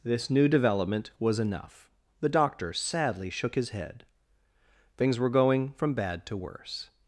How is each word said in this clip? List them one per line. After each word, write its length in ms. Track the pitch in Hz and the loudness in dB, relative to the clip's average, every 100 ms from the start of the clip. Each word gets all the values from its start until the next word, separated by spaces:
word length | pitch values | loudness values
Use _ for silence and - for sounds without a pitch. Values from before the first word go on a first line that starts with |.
This 280 | 120 117 - | -2 -4 2
new 160 | 135 143 | 4 6
development 640 | 147 120 101 90 107 - _ | 4 4 2 0 -2 -6 _
was 200 | 113 110 | -2 0
enough. 520 | 107 92 - - _ _ _ _ | -2 -4 -10 -20 _ _ _ _
The 80 | 151 | 0
doctor 440 | 160 147 - 85 | 2 2 -2 -8
sadly 560 | - - 165 143 95 92 | -6 -4 -2 -2 -2 -8
shook 240 | - 123 | -4 -2
his 160 | - 120 | -2 -4
head. 360 | 104 76 120 - _ _ _ _ _ _ _ _ - | -6 -10 -12 -20 _ _ _ _ _ _ _ _ 0
Things 220 | 131 120 | 0 2
were 100 | 123 | 2
going 440 | 131 131 131 131 | 4 4 4 0
from 200 | - 156 | -2 -2
bad 320 | 123 98 85 - | 0 -4 -6 -8
to 100 | |
worse. 540 | 101 90 - - - - _ | -8 -8 -12 -14 -14 -14 _